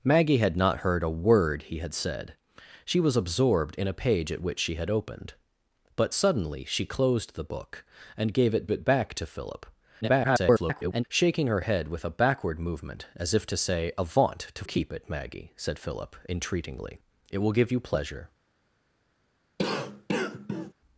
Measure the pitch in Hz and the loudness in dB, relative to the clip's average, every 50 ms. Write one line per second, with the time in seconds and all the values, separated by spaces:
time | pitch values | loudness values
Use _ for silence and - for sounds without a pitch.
0 | _ 127 147 165 165 147 147 120 110 95 78 87 95 95 - - - 95 87 85 | _ 4 4 6 6 6 4 4 4 2 4 4 4 4 2 2 0 0 2 2
1 | 82 82 80 80 85 107 117 104 85 76 73 78 - - 85 78 80 78 - - | 0 0 -2 0 4 6 6 6 6 4 0 -4 -6 -8 -8 -6 -6 -6 -6 -4
2 | - 87 67 55 50 - - _ _ _ _ - - - - - _ - - 180 | -4 -4 -4 -4 -8 -12 -16 _ _ _ _ -20 -20 -20 -20 -18 _ 0 2 4
3 | 165 151 117 120 92 85 85 - 135 127 104 85 78 78 - - 98 95 95 - | 4 4 4 2 0 0 0 2 4 4 6 4 2 0 -2 -4 -4 -4 -4 -2
4 | - 131 110 87 80 78 85 - 85 90 - - - - 82 78 82 85 107 110 | 2 2 2 2 2 -2 -4 -2 -2 -4 -2 -2 -4 -4 -2 -4 -2 0 0 -2
5 | - - 53 - - - - _ _ _ _ _ _ _ _ _ _ _ _ - | -2 -4 -12 -12 -12 -16 -16 _ _ _ _ _ _ _ _ _ _ _ _ 0
6 | 113 - - - - 202 175 113 85 76 71 67 67 - - - 98 - - - | 0 2 2 2 2 2 2 2 -2 -2 -6 -8 -8 -6 -4 -4 -4 -4 0 2
7 | 131 131 123 113 - - _ - 76 - - - - _ - - _ _ _ - | 2 2 2 0 -2 -6 _ -10 -8 -6 -8 -10 -10 _ -18 -20 _ _ _ -20
8 | - - - - 110 113 - 131 123 113 107 107 - - 104 - - - 135 135 | -20 -18 -6 -4 -4 0 2 4 4 4 2 0 0 0 -4 0 2 2 2 2
9 | 107 - - - 80 - - - 62 52 - - - - _ _ _ _ _ - | 2 -2 -6 -8 -8 -8 -8 -10 -10 -10 -10 -12 -16 -20 _ _ _ _ _ -8
10 | 110 113 127 135 120 131 131 117 92 123 120 - 87 82 - - - 92 92 117 | 0 2 2 4 4 4 4 4 6 6 4 4 4 0 -2 -2 -4 -2 -2 -2
11 | 123 _ - - 170 175 160 - 151 123 110 92 87 113 104 87 76 76 85 80 | -4 _ 0 2 2 2 2 2 0 0 0 0 0 0 0 0 0 -2 -6 -4
12 | - 85 80 - 117 131 139 - - 90 80 78 82 85 82 76 - 67 52 - | -4 -6 0 2 2 2 2 0 -2 -4 -4 -2 -4 -4 -4 -6 -8 -12 -12 -12
13 | - - _ - 101 87 110 107 - - 104 - - - 90 85 82 85 - - | -16 -18 _ -6 -2 0 0 0 0 0 -4 -2 0 0 0 0 -2 -2 -2 -4
14 | 92 82 - 139 131 71 - - - - _ - - - - 92 87 _ - - | -4 0 4 4 4 4 0 -8 -14 -14 _ -12 -12 -4 -2 -2 -2 _ -8 -12
15 | _ - 82 73 65 - - 50 - - _ - - - 76 - - - 64 50 | _ -8 -8 -8 -6 -10 -12 -14 -16 -16 _ -8 -6 -6 -6 -6 -8 -8 -8 -8
16 | - - - - - - 90 87 - - - 87 78 - 67 58 - - - - | -10 -12 -16 -20 -8 -6 -6 -4 -4 -4 -4 -4 -4 -6 -10 -10 -12 -12 -14 -18
17 | _ _ _ _ _ _ - 98 101 107 107 117 120 113 123 123 - - - 76 | _ _ _ _ _ _ -4 -2 0 2 2 2 2 2 0 -4 -2 -2 -2 -2
18 | 73 - 71 - - - _ _ _ _ _ _ _ _ _ _ _ _ _ _ | -2 -6 -10 -12 -14 -16 _ _ _ _ _ _ _ _ _ _ _ _ _ _
19 | _ _ _ _ _ _ _ _ _ _ _ - - - - - - - - - | _ _ _ _ _ _ _ _ _ _ _ -6 -4 -4 -2 -6 -6 -10 -14 -18
20 | _ _ - - 370 - - - - - 196 330 320 - _ _ _ _ _ | _ _ -2 -2 -2 -4 -8 -12 -10 -10 -8 -8 -8 -12 _ _ _ _ _